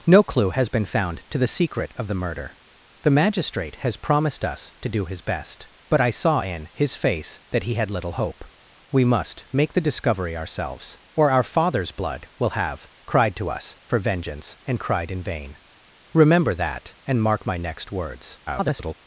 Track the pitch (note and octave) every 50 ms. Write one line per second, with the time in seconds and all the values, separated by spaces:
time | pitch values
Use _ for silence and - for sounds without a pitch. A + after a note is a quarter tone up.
0 | - E3 F3 G3+ G#3 - - C3 G#2 F#2 E2 C3+ C3 - - A#2 G#2 - - A#2
1 | F#2+ F2 E2 - - - - C3+ B2 - - - F3+ D#3 - A#2+ D#2+ - - -
2 | A#2 G2 G#2 F#2 F2+ F2 D#2+ D2 C#2 C2 - - - - - - - - - -
3 | - D3 C#3 C#3+ E3 G#3 G#3 G3 - - - G2+ E2+ D2+ - - - B2+ A2+ -
4 | - - D3 D3 D#3 D3+ - - - E2+ C#2+ - - - - - - A#2 G2+ G#2+
5 | F#2 D#2+ F#2+ F2 - - F#2 D#2 - - - - - - - - - - D#3+ C3+
6 | B2 B2 A2+ - - E3+ D#3 B2+ F#2 F#2+ F2 D#2+ D#2 - - - C#3+ C#3 - -
7 | - C3+ F#2 D#2 - - - - - - - A#2+ F2+ A2+ A#2+ A#2 A2 G2+ G2+ F2+
8 | E2+ F2 E2 - A2+ E2 - - - - - - - - - - - - - C3+
9 | B2+ B2 A#2+ G2 - - - - - - - C3+ D3+ - - F#3 D3+ D#3 - -
10 | - B2+ G#2+ F#2+ F2+ E2+ E2 E2 D#2+ - - - E2+ C2+ C2 C2+ - - - -
11 | - - - D#3 D3+ C#3+ C3 B2+ B2 - - D#3+ D#3+ F3+ C#3+ G#2+ F2 - - -
12 | F#2+ D#2 C2+ C2 - - - - B2+ A2 - A2 F#2 D#2 C#2 - - - - -
13 | - - - C#3 A#2 A2 F#2 - G#2 E2 A#1 - - - - - - - B2+ A2
14 | F#2 A2+ F#2+ F2 E2+ E2 D2 D2 - - - - - - B2+ - - - A2+ F2+
15 | E2+ E2 F#2+ F#2 F2 F#2+ E2+ D2+ C#2+ C2+ C#2 - - - - - - - - -
16 | - - - D#3+ D#3 D3+ E3 F3 D#3+ A#2 F2+ E2 F2 D#2 C2 C2 - - - -
17 | - - C3+ A#2 A2 G#2+ G#2+ G#2 - A2+ F#2 F2 E2+ E2 D#2 - - - G#2 F#2
18 | E2+ D2+ - C#2+ - - - - - - C#3+ B2+ F3+ C#3+ C#3 - - A#2+ - -
19 | -